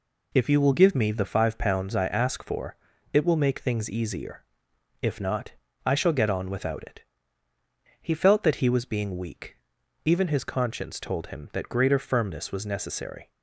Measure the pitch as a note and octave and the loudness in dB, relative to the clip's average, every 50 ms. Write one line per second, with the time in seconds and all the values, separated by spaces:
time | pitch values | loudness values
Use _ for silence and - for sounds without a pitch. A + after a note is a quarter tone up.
0 | _ _ _ _ _ _ _ C3+ A#2+ - C#3+ D3 C#3 C#3+ C3+ D3 F3+ G3 - C3 | _ _ _ _ _ _ _ 0 2 4 2 4 4 4 6 6 6 6 6 2
1 | A2 G#2+ G#2+ A#2 G2 - - A2+ A2+ A2+ - _ - G#2 F#2+ F#2+ F#2+ G2 A#2 G#2 | 0 0 0 -2 -4 0 2 2 2 2 0 _ 0 0 0 0 -2 -2 -2 -2
2 | F#2 - - A2 B2 C3 - - - - D#2 D2 C2 - - _ _ _ _ _ | -2 0 0 -2 -2 -2 -4 -8 -6 -6 -6 -4 -4 -8 -12 _ _ _ _ _
3 | _ _ - D3+ D3+ E3+ E3+ D#3+ D3 C#3 C3 - - B2+ A#2+ A2+ G#2+ - - A#2 | _ _ 0 2 2 4 2 2 2 0 0 0 -2 -2 -2 -2 -2 -2 0 0
4 | A2+ G#2+ A2 D#2 A#1 G1+ - - _ _ _ _ _ _ _ _ _ _ _ _ | 0 -2 -4 -6 -8 -8 -12 -16 _ _ _ _ _ _ _ _ _ _ _ _
5 | - A2+ - - G2 F#2+ G#2 G2+ - - - _ _ _ _ _ _ B2 C#3 C#3+ | -2 -2 -2 -2 -2 -2 -2 -2 -6 -10 -20 _ _ _ _ _ _ 0 0 2
6 | - F3+ D3+ C3 A2+ G#2+ G2 F#2 F#2 F#2 G2 F#2+ - D#2+ D2+ - - - _ - | 2 2 2 4 2 2 2 -2 -2 -4 -6 -4 -4 -6 -6 -6 -10 -14 _ -20
7 | _ _ _ _ _ _ _ _ _ _ _ _ _ _ _ _ _ _ _ _ | _ _ _ _ _ _ _ _ _ _ _ _ _ _ _ _ _ _ _ _
8 | _ - D#3+ - - F#3+ G#3 G#3 - E3+ C#3 - C3 B2 B2 B2 A#2+ _ G#2+ G#2 | _ -6 -4 4 6 4 4 6 4 0 2 2 2 2 2 0 -2 _ -4 -4
9 | G#2 G2+ F#2 F2+ F#2 D#2+ - _ - - _ _ _ _ _ _ _ _ _ _ | -2 -4 -4 -6 -8 -8 -10 _ -18 -20 _ _ _ _ _ _ _ _ _ _
10 | _ D#3 E3+ E3+ F#3+ E3 D3 C3+ - - - C3 B2 A#2 A2+ - - C#2 - - | _ 0 2 2 2 0 0 -2 -2 -2 -2 -2 -2 -2 -2 -6 -8 -8 -8 -12
11 | - - G2 E2+ - - - D2 D2 - - G2 - - - A#2+ B2+ C3 C#3 C3 | -4 -4 -4 -4 -4 -8 -10 -12 -12 -6 -6 -6 -6 -2 0 2 2 4 2 2
12 | - - C3 A#2+ A2 G2+ D#2+ D2 - - - F#2+ G#2+ G#2 G2+ F#2+ - - - - | 0 0 0 0 0 -2 -4 -6 -8 -6 -6 -6 -4 -4 -4 -4 -4 -8 -8 -8
13 | - G1+ G1+ G1+ - _ _ _ | -8 -8 -10 -12 -16 _ _ _